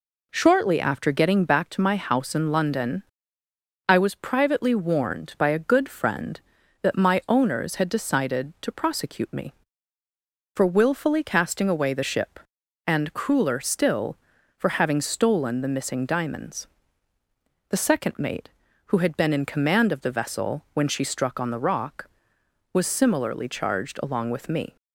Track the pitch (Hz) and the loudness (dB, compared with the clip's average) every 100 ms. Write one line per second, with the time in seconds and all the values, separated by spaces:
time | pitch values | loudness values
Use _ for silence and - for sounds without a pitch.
0 | _ _ _ - 330 381 202 165 139 139 | _ _ _ 2 6 6 4 0 0 0
1 | 156 139 160 196 170 147 175 - 196 202 | 0 2 2 4 4 2 2 0 0 0
2 | - 123 139 160 160 156 151 135 120 185 | 0 -2 0 -2 0 0 0 -2 -4 -6
3 | - _ _ _ _ _ _ _ - 185 | -10 _ _ _ _ _ _ _ 4 4
4 | 202 - - 254 285 294 247 233 165 160 | 4 -4 -4 2 2 2 2 0 2 2
5 | 113 82 160 - 147 156 160 254 269 - | 0 -4 -8 0 0 0 2 2 2 -2
6 | 117 - - - _ _ _ _ 190 185 | -2 -2 -8 -10 _ _ _ _ -2 2
7 | 185 185 - 247 240 117 - - 147 226 | 2 2 2 2 2 -2 -6 -4 -2 -2
8 | - 139 131 127 139 - - - 330 - | -2 -2 0 -4 -6 -10 -10 -4 -4 -2
9 | - - 117 - - _ _ _ _ _ | -8 -6 -6 -6 -10 _ _ _ _ _
10 | _ _ _ _ _ - 190 185 240 285 | _ _ _ _ _ 0 2 4 2 2
11 | 311 311 294 175 170 - 196 160 139 131 | 0 0 2 0 0 -2 0 2 0 0
12 | 139 113 101 - _ _ _ _ - 160 | -2 -2 -4 -8 _ _ _ _ -2 0
13 | 151 - - 277 160 127 - - 277 120 | 0 -4 0 2 2 0 -4 0 0 0
14 | 110 - _ _ _ _ 185 - 165 147 | -4 -8 _ _ _ _ -2 2 2 2
15 | - - 226 202 127 123 135 135 - 127 | -2 0 2 2 0 -2 -2 -4 -4 -6
16 | 127 170 160 - - - - _ _ _ | -2 -2 -2 -8 -10 -14 -16 _ _ _
17 | _ _ _ _ _ _ _ 196 - 302 | _ _ _ _ _ _ _ -2 0 0
18 | - - - 87 - _ _ _ _ 196 | 0 -4 -6 -6 -12 _ _ _ _ 0
19 | 175 151 160 143 139 147 143 202 226 143 | 0 2 0 0 -2 -2 2 2 2 0
20 | 127 123 - - 104 123 _ - 147 - | -4 -4 -6 -4 -4 -6 _ -2 -2 -2
21 | 139 - 131 - 123 117 151 160 - - | -6 -2 -4 -2 -6 -2 -2 -2 -6 -12
22 | - _ _ _ _ _ _ 185 180 - | -20 _ _ _ _ _ _ -2 -2 2
23 | 262 156 113 117 123 - 101 98 - - | 2 2 -2 -6 -8 -4 -2 -2 -4 -8
24 | 135 123 117 120 - 160 - _ _ | -4 -4 -4 -6 -4 -4 -6 _ _